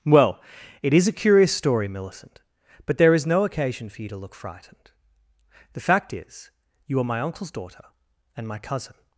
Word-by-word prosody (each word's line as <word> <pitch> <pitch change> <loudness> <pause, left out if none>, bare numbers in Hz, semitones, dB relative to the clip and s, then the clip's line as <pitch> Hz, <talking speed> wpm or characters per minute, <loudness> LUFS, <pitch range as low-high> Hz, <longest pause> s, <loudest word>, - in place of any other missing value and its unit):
Well, 145 -10 +5 0.4
it 140 0 -1
is 180 +5 +6
a 220 - 0
curious 195 -4 +5
story, 120 -9 -1
Millicent. 95 -1 -14 0.4
But - - -3
there 165 -1 +7
is 160 -2 0
no 180 +5 +2
occasion 130 - -5
for 100 - -17
you 105 - -10
to 100 - -12
look 95 0 -15
frightened. - - -17 0.8
The - - -12
fact - - +1
is - - -14 0.4
you 135 -1 -2
are 125 - -1
my 115 -1 -4
uncle's 165 +2 -8
daughter 90 0 -14 0.5
and 115 - -11
my 105 0 -10
cousin." 130 +2 -9
135 Hz, 185 wpm, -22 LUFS, 105-165 Hz, 0.8 s, there